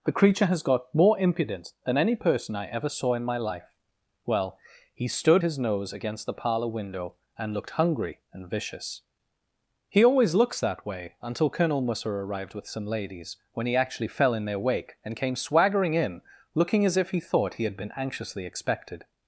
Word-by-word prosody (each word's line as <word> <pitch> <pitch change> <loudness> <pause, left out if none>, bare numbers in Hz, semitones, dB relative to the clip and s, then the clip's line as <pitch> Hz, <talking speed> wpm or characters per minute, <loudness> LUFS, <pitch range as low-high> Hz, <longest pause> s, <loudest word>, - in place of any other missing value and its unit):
The - - +1
creature 200 +1 +6
has 180 -3 0
got 125 -2 +1
more 190 +7 +7
impudence 170 - 0
than 125 +1 +1
any 220 +12 +4
person 165 - 0
I 100 0 -4
ever 120 +6 -3
saw 125 -3 0
in 120 0 -3
my 120 0 -1
life. 105 -7 -5 0.5
Well, 95 -1 -1 0.4
he 125 - -4
stood 165 +8 +5
his 165 -4 -1
nose 105 -6 -1
against 110 -1 -6
the - - -4
parlor 115 0 -1
window, 95 -5 -6 0.2
and 110 -1 -4
looked 105 - -6
hungry 160 -1 0
and 95 -1 -13
vicious - - -6 0.9
he 205 +3 +6
always 245 -8 +6
looks 240 +3 +4
that - - -2
way 90 -4 -8
until 120 +5 0
Colonel 155 -5 +2
Musser 110 -4 -2
arrived 100 0 -7
with 105 - -9
some 110 - -7
ladies, 100 -5 -6
when 115 +1 -3
he 120 - +1
actually 130 -3 0
fell 130 0 +3
in 110 -2 -3
their 105 -1 -3
wake 125 +5 -1
and 110 +1 -7
came 130 +1 -2
swaggering 170 +6 +3
in 130 - 0 0.4
looking 175 +6 +3
as 190 -2 +3
if 185 0 +1
he 180 - +1
thought - - 0
he 115 - -3
had 105 -3 -2
been 100 +1 -8
anxiously 135 -7 -5
expected. 90 - -5
125 Hz, 195 wpm, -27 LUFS, 105-165 Hz, 0.9 s, more